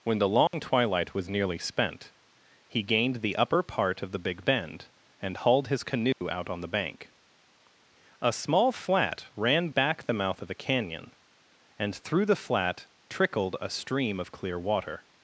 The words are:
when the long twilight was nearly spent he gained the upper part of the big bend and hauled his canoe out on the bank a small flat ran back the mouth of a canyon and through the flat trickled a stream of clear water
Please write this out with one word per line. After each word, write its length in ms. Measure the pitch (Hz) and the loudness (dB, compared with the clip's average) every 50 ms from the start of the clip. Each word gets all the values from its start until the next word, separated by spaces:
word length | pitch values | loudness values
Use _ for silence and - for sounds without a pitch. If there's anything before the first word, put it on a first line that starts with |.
| _ | _
when 140 | 113 113 | 0 2
the 120 | 104 101 95 | 4 4 4
long 300 | 101 120 147 170 - - | 6 6 4 4 2 -4
twilight 540 | - - - 127 120 110 95 90 85 - - | -2 2 4 4 4 4 2 0 0 0 -2
was 160 | 101 90 90 | -6 -4 -2
nearly 300 | 98 101 101 92 85 85 | -2 0 0 0 -2 -4
spent 520 | - - - - 117 82 - - - - _ _ _ _ _ _ _ _ _ _ _ | -6 -4 0 0 0 0 -2 -10 -18 -20 _ _ _ _ _ _ _ _ _ _ _
he 140 | _ - 117 | _ -2 -2
gained 360 | 101 101 110 110 117 131 127 | 2 2 2 2 4 2 0
the 180 | 117 107 107 87 | 0 -2 -2 2
upper 260 | - 120 - - 175 | 2 2 4 4 0
part 400 | 185 - - - 104 92 92 - | 0 0 0 0 2 2 0 -2
of 100 | - 92 | -6 -6
the 80 | 95 95 | -6 -4
big 240 | 87 95 90 87 98 | -4 -4 -4 0 0
bend 440 | 135 135 117 87 80 87 87 - - _ _ _ _ _ _ | 2 2 2 0 -6 -10 -14 -16 -18 _ _ _ _ _ _
and 160 | - 95 90 | -6 -6 -6
hauled 300 | - - 120 123 139 135 | 0 4 4 4 4 4
his 160 | 113 139 131 - | 0 -4 -4 -2
canoe 460 | - - 120 113 127 135 _ 90 82 | -4 -2 0 2 0 0 _ -2 -4
out 200 | 82 90 85 - | -4 -4 -4 -6
on 120 | 90 87 | -6 -6
the 60 | 87 | -6
bank 440 | 85 101 104 92 71 - - - - _ _ _ _ _ _ _ _ _ _ _ _ _ _ _ _ _ _ _ - - _ | -2 -2 -2 -2 -4 -8 -12 -20 -20 _ _ _ _ _ _ _ _ _ _ _ _ _ _ _ _ _ _ _ -20 -10 _
a 120 | - 120 110 | 0 0 0
small 380 | - - - 151 185 233 262 | 0 -2 2 4 4 4 4
flat 560 | 233 - - - 185 190 131 85 - - - - _ | 0 -2 -2 2 2 2 2 2 -2 -6 -12 -14 _
ran 340 | 104 107 120 139 165 180 165 | 0 2 2 2 2 0 0
back 360 | 135 135 131 147 160 - - | 0 0 2 2 -2 -4 -2
the 100 | - 117 | -2 -2
mouth 280 | 104 98 95 92 - | 0 0 -2 -2 -4
of 80 | 104 90 | -6 -10
a 100 | 95 - | -10 -8
canyon 520 | - - 135 127 110 85 82 - 87 - - _ _ _ _ _ _ _ _ _ _ _ _ - | -2 -2 0 0 -2 -4 -8 -10 -12 -16 -20 _ _ _ _ _ _ _ _ _ _ _ _ -4
and 160 | 107 101 98 | -4 -4 -4
through 320 | - - - 151 180 214 | -6 -6 -2 0 0 2
the 100 | 202 196 | 2 0
flat 500 | - - - 123 101 92 90 90 - - _ _ _ _ _ | 0 0 0 0 2 2 0 -2 -4 -12 _ _ _ _ _
trickled 460 | - - 113 - - 110 98 92 - - | 0 0 0 2 2 -2 -2 -2 -2 -6
a 100 | - 98 | -6 -6
stream 500 | - - - - 131 139 123 110 98 92 | -8 -8 -6 -4 -2 -2 0 -2 -2 -4
of 120 | 90 - | -6 -8
clear 260 | - - - 92 90 87 | -8 -8 -6 -6 -4 -4
water 460 | 87 98 107 95 90 87 78 - - _ _ _ | -2 -2 -2 -2 -2 -6 -12 -12 -14 _ _ _